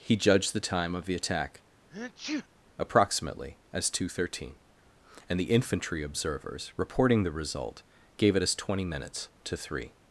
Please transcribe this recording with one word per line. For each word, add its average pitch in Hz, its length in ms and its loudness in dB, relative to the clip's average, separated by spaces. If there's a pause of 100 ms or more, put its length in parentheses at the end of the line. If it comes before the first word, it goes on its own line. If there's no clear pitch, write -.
He 113 140 4
judged 98 360 6
the 107 140 -2
time 87 280 0
of 87 100 -6
the 92 80 0
attack, 82 480 -2 (1160)
approximately, - 800 -4 (140)
as - 180 -2
two 92 180 -4
thirteen, 78 460 -6 (760)
and 87 100 -2
the - 120 -2
infantry 104 500 2
observers, 73 760 -6
reporting 113 480 4
the 82 80 0
result, 73 500 -6 (340)
gave 101 200 6
it 90 60 6
as - 120 2
twenty 95 300 -2
minutes 78 420 -6 (180)
to - 120 -4
three. - 400 -8 (140)